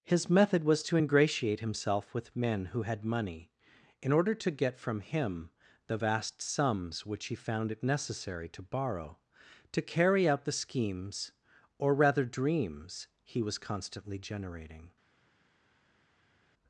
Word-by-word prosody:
His 175 -1 +2
method 190 -1 +6
was 155 0 +4
to 170 - +2
ingratiate 145 -8 +4
himself 105 -2 -2
with 120 - -6
men 115 -6 -1
who 115 +4 -3
had 110 -1 -5
money 100 -8 -3 0.5
in 135 - +1
order 175 +8 +5
to 205 -4 -1
get 135 -4 -1
from 110 -4 -4
him 95 - -3 0.4
the 115 - -1
vast 110 -1 -1
sums 100 - -1
which 105 -1 -6
he 120 - -4
found 110 -1 -3
it 110 +2 -8
necessary 115 - -2
to 95 - -14
borrow 105 - -5 0.5
to - - 0
carry 180 +1 +5
out 140 0 +2
the 150 - -2
schemes 100 -9 -3 0.5
or 140 0 +4
rather 145 -1 +6
dreams 120 - -2 0.2
he 120 - -2
was 105 -1 -3
constantly 100 0 -7
generating. 85 -5 -10
115 Hz, 140 wpm, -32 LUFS, 100-145 Hz, 0.5 s, method